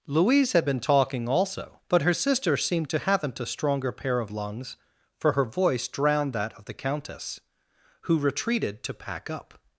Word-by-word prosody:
Louise 235 - +4
had 170 -2 +5
been 135 -3 0
talking 135 -2 +2
also, 190 +8 -1
but 175 -3 +4
her 175 +4 +4
sister 275 +5 +2
seemed 165 -5 0
to 155 - 0
haven't 150 -11 0
a 120 - -4
stronger 140 -2 -1
pair 125 -2 -1
of 105 -3 -6
lungs, 105 +4 -7 0.4
for - - +3
her 140 - +3
voice 130 -1 0
drowned 145 0 +1
that 110 0 -3
of 110 - -20
the - - -9
Countess, 145 +2 -5 0.6
who 165 - +2
retreated 145 - -1
to - - -4
"pack - - -9
up." - - -9
140 Hz, 180 wpm, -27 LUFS, 125-170 Hz, 0.6 s, had